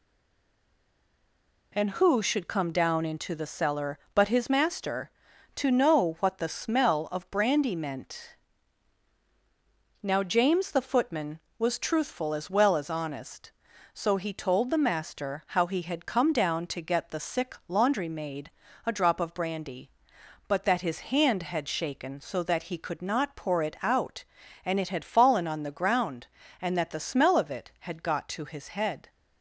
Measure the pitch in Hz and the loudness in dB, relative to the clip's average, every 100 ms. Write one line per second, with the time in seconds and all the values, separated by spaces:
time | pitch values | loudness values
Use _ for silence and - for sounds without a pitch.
0 | _ _ _ _ _ _ _ _ _ _ | _ _ _ _ _ _ _ _ _ _
1 | _ _ _ _ _ _ _ 208 208 - | _ _ _ _ _ _ _ -2 -2 4
2 | 359 247 202 208 175 208 170 165 165 160 | 4 4 0 -4 -2 -2 0 0 2 0
3 | 160 156 - 156 151 - 156 147 143 147 | -2 -4 -6 -6 -8 -2 -2 0 -4 -6
4 | _ - 202 247 233 269 320 - - 123 | _ 2 4 2 2 0 0 -2 -6 -6
5 | 127 _ _ - _ - 277 247 285 311 | -8 _ _ -20 _ -4 0 4 6 6
6 | 175 160 190 - 220 - - 240 240 151 | 4 0 -2 0 -6 -6 -2 2 2 2
7 | 156 185 - 196 220 294 269 170 147 135 | -2 -8 -4 -2 2 2 2 -2 -4 -6
8 | 117 - - - _ _ _ _ _ _ | -10 -16 -18 -20 _ _ _ _ _ _
9 | _ _ _ _ _ _ _ _ _ _ | _ _ _ _ _ _ _ _ _ _
10 | 202 190 190 226 262 339 381 269 - 254 | 0 0 2 4 4 4 2 -2 2 0
11 | 233 160 151 156 _ _ 233 - - 320 | 2 -4 -6 -10 _ _ -2 -2 0 0
12 | 294 - 156 151 151 190 208 160 143 165 | 0 -4 -4 -4 -2 4 4 4 -2 -4
13 | 160 131 123 - - _ _ - - - | -4 -6 -12 -16 -20 _ _ -20 -20 -4
14 | 214 196 196 196 202 185 247 311 269 160 | 0 0 -2 -4 0 2 2 2 2 0
15 | 156 - 139 143 - 190 175 185 165 170 | -6 -8 -6 -8 -2 0 0 -2 -4 -8
16 | - 233 294 277 180 165 175 175 160 170 | -2 2 2 4 2 0 -4 -8 -2 -2
17 | - 156 - - 247 - - 185 254 240 | -2 -8 -4 -4 -4 -8 -2 2 2 2
18 | 165 156 151 139 143 _ - - - 208 | -4 -6 -6 -8 -10 _ -20 -8 -6 2
19 | 180 170 165 - 165 160 147 127 131 _ | 2 2 -4 -2 -4 -4 -8 -12 -14 _
20 | _ - - - _ 190 202 180 180 156 | _ -20 -20 -20 _ 0 2 0 0 -6
21 | - 277 302 196 165 165 143 - 156 135 | -2 2 2 0 -2 -6 -4 -4 -4 -6
22 | 131 143 - 185 170 165 - 170 - 165 | -10 -12 -4 -4 0 -2 -2 -8 -6 -6
23 | 180 226 277 - - 175 156 - 196 254 | -2 -2 -2 -4 0 0 0 -2 0 0
24 | 175 - - _ - - - 196 185 185 | -2 -10 -20 _ -20 -10 -2 -2 -2 -6
25 | - 226 262 226 170 156 147 143 185 247 | 0 6 6 4 0 -4 -6 -2 0 0
26 | 185 123 - _ - - 180 180 165 - | -2 -6 -16 _ -20 -8 -2 -2 -2 -6
27 | - 254 311 330 147 127 - _ - 160 | -2 2 4 4 0 -8 -10 _ -10 -6
28 | 165 147 - - 156 147 - 202 214 156 | -2 -4 -4 -10 -8 -10 -10 -4 -4 -4
29 | - _ _ _ | -14 _ _ _